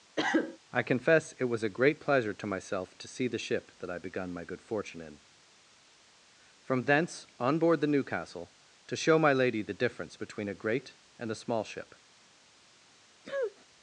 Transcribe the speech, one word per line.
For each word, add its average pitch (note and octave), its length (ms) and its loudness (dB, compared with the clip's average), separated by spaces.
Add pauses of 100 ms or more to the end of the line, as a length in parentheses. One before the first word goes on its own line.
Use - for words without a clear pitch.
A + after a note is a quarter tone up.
(720)
I A#2+ 120 0
confess D3+ 560 4
it C3 60 2
was A#2 180 0
a A2+ 60 0
great C3 300 4
pleasure A#2+ 360 2
to - 120 -6
myself F#2 520 -4
to - 80 -14
see - 200 -4
the A2 120 -2
ship - 400 -4
that F2+ 100 -10
I F2+ 80 -6
begun F2+ 340 -6
my F2 140 -8
good F2 160 -10
fortune G2+ 400 -6
in. D2+ 160 -14 (1500)
From B2+ 200 0
thence C#3+ 420 0 (140)
on C3 180 2
board D#3+ 240 4
the D3+ 60 2
Newcastle, G2 640 -2 (340)
to - 100 -6
show D#3+ 220 4
my D3+ 160 6
Lady B2 300 2
the G2 100 -6
difference G2 420 -2
between G#2 360 -8
a G2 60 -6
great - 420 -4 (240)
and A#2 100 -8
a A2 60 -4
small A2+ 260 -4
ship. - 340 -12 (1900)